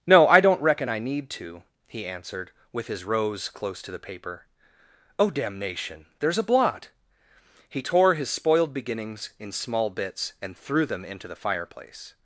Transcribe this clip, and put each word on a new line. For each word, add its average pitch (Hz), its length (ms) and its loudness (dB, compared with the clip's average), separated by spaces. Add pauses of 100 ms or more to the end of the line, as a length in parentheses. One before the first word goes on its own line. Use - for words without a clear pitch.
"No, 175 200 10
I 180 140 8
don't 190 200 4
reckon 143 280 0
I 110 100 -2
need 139 320 -4
to," 87 320 -12 (240)
he 110 180 -8
answered, 90 460 -8 (200)
with 120 160 -6
his 95 160 -4
rose 107 460 -2
close 98 340 -8
to - 80 -12
the 90 80 -10
paper. 90 460 -12 (760)
"Oh, 202 100 4
damnation, 98 800 -6 (120)
there's 170 180 0
a 214 60 -2
blot!" 233 460 2 (800)
He 135 120 -4
tore 180 340 4
his 151 140 -4
spoiled 160 440 2
beginnings 113 680 -8
in 104 120 -10
small 113 380 -2
bits, 95 520 -6
and 95 160 -10
threw 151 280 -2
them 95 200 -6
into 95 220 -12
the 87 80 -10
fireplace. - 800 -8 (100)